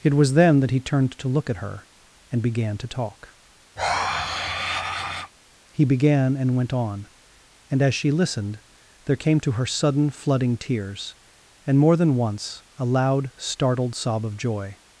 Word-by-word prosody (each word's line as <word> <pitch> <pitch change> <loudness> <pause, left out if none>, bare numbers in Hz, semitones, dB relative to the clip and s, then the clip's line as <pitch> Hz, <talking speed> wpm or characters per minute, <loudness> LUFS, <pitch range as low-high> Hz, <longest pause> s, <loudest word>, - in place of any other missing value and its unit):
It 150 -2 +4
was 145 -2 +5
then 165 -3 +7
that 130 -2 0
he 130 - +2
turned 130 0 0
to 130 - -8
look 145 +3 -1
at - - -2
her - - -11 0.4
and 120 - -1
began 115 -3 -2
to 115 - -9
talk. 120 -4 -8 2.4
He 150 - +3
began 135 0 +4
and 130 -2 0
went 125 0 -1
on 105 -5 -4 0.6
and 135 - +1
as 135 -4 +4
she 145 - +1
listened 115 - -1 0.5
there 140 - +2
came 155 +2 +2
to 145 0 -1
her 130 +1 -2
sudden 145 +1 +2
flooding 130 -3 0
tears 100 -6 -6 0.5
and 135 0 +3
more 160 +3 +7
than 165 -5 +3
once 105 -4 -4
a 130 - -4
loud 130 +1 +1
startled 125 -3 -1
sob 110 -3 -3
of 105 -2 -7
joy. 105 -3 -5
130 Hz, 160 wpm, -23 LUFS, 115-140 Hz, 2.4 s, then